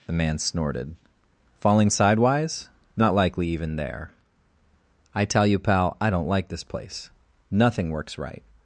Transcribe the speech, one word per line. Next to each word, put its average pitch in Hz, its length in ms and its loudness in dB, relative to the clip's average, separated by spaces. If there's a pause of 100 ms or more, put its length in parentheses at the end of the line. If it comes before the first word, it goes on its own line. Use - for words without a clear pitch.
The 90 60 -4
man 80 240 0
snorted. 73 580 -4 (640)
"Falling 104 300 4
sidewise? 120 800 2 (280)
Not 107 180 2
likely, 90 320 2
even 80 280 -4
there. 71 380 -8 (1000)
I 104 120 0
tell 104 200 2
you, 101 140 4
pal, 92 400 2
I 107 100 0
don't 87 180 0
like 95 220 -2
this 82 140 -12
place. - 460 -12 (400)
Nothing 101 420 0
works 76 260 -8
right. - 260 -12 (220)